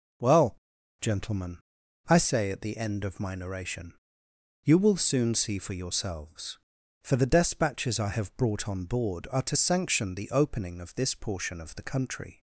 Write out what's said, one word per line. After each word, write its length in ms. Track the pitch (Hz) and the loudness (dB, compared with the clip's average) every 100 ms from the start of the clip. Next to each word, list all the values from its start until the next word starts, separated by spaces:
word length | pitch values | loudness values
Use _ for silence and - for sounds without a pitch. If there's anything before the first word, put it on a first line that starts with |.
| _ _ | _ _
Well, 380 | 120 165 123 - _ _ _ _ | 6 6 6 0 _ _ _ _
gentlemen,''' 600 | 117 101 - 101 87 85 _ _ _ _ - | -2 0 0 -2 -4 -10 _ _ _ _ 4
I 100 | 170 | 4
say 320 | - 123 101 | 6 0 0
at 120 | 95 | -2
the 160 | 107 107 | -6 -4
end 260 | 113 104 | -4 -2
of 160 | 98 - | -4 -4
my 160 | 98 | -6
narration, 600 | 95 92 95 90 - 87 - _ _ _ _ _ _ | -6 -8 -8 -8 -10 -12 -18 _ _ _ _ _ _
"you 160 | - 170 | 6 6
will 180 | 208 185 | 6 4
soon 380 | - 135 117 | 2 2 2
see 240 | 113 - 98 | 0 -2 -4
for 140 | - | -6
yourselves; 840 | 95 90 - 101 80 76 - - - _ _ _ _ | -8 -4 -4 -4 -8 -12 -14 -14 -14 _ _ _ _
for 120 | - | -2
the 160 | 127 127 | 2 6
despatches 680 | 170 170 - 156 - 131 104 | 4 4 0 -2 -2 -4 -2
I 100 | 101 | -2
have 260 | 113 98 | -2 -4
brought 320 | - 120 104 - | -2 0 0 -4
on 180 | 95 | -6
board 420 | 87 123 110 85 - | -2 -2 -2 -4 -4
are 120 | 131 | -4
to 140 | - 139 | 0 0
sanction 600 | - 180 165 - 101 92 | 2 0 0 -2 -2 -4
the 140 | 104 | -2
opening 500 | 131 151 120 90 87 | 0 2 0 -6 -8
of 140 | 87 | -10
this 200 | - 131 | -4 -4
portion 460 | - - 92 - 87 | -4 -6 -6 -6 -8
of 160 | 80 - | -10 -12
the 80 | |
country." 560 | - 131 127 - 92 - _ | -4 -4 -4 -6 -12 -16 _